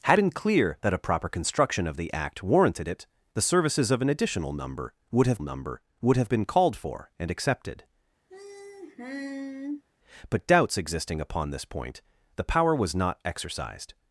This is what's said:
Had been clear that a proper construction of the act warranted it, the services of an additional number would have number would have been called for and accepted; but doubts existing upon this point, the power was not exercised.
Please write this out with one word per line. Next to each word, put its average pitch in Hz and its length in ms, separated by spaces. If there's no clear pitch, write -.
Had 175 140
been 196 160
clear 139 500
that 95 140
a - 100
proper 85 240
construction 90 560
of 76 100
the 80 160
act 73 300
warranted 110 460
it, - 180
the 110 60
services 151 500
of 123 100
an 135 80
additional 98 420
number 65 420
would 123 160
have 123 140
number 131 420
would 123 160
have 123 140
been 110 160
called 175 320
for - 420
and 85 100
accepted; - 540
but - 160
doubts 170 280
existing 80 460
upon 76 300
this 67 140
point, 64 360
the - 80
power 165 320
was 92 200
not 92 280
exercised. - 680